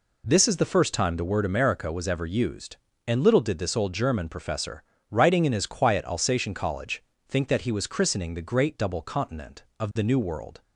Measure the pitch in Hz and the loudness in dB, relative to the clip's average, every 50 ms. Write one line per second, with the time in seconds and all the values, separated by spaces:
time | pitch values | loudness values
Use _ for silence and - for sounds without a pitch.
0 | _ _ _ _ - 110 139 190 - 254 185 151 156 - - 185 156 - - - | _ _ _ _ 0 2 4 4 4 4 2 0 -2 2 4 2 2 2 2 0
1 | 101 87 82 82 85 90 101 107 101 92 92 113 135 123 95 - - 80 80 90 | 0 0 0 -2 -2 0 0 0 0 0 0 2 2 2 0 0 -4 -6 -6 -4
2 | 85 92 90 85 85 82 92 117 117 80 - - - - - _ _ _ _ _ | -2 -2 -2 -2 -4 -4 0 0 0 -2 -2 -8 -14 -18 -18 _ _ _ _ _
3 | _ - 117 123 151 220 226 180 113 110 92 78 90 82 - 117 101 95 87 95 | _ -2 -2 4 4 6 6 6 4 2 -2 -2 -4 -4 0 -2 -2 -2 0 0
4 | 117 135 127 101 85 78 - 90 - - 78 - - - - - _ _ _ _ | 0 0 0 0 -2 -4 -8 -8 -6 -6 -6 -6 -6 -10 -12 -14 _ _ _ _
5 | _ _ 104 107 135 170 185 175 165 143 120 98 - - - - 135 120 104 92 | _ _ 2 4 4 6 6 4 2 2 2 0 -2 -6 -2 2 2 4 4 2
6 | - 64 85 85 - - 127 120 - 107 95 - - 82 73 69 69 - - - | 0 -4 -4 -2 0 0 0 0 -2 -4 -6 -4 -4 -4 -4 -6 -8 -10 -10 -12
7 | _ _ _ _ _ _ - 135 139 - 135 110 - 127 110 101 - - - - | _ _ _ _ _ _ -2 -2 0 0 -2 -2 0 -2 -2 -2 -4 -4 -2 0
8 | 196 - - 104 87 82 82 87 85 - 120 127 139 156 - - 107 95 87 82 | 0 0 0 -2 -4 -4 -6 -8 -6 -2 0 2 2 0 0 -4 -4 -2 -2 -6
9 | - - - 143 131 - 82 78 71 62 67 - _ _ _ _ 110 104 - 110 | -8 -4 -4 -4 -4 -4 -8 -12 -12 -14 -18 -20 _ _ _ _ -8 -4 -2 0
10 | 104 110 131 135 107 87 78 71 55 - - - _ _ _ | 2 2 2 2 2 -2 -4 -6 -8 -12 -16 -20 _ _ _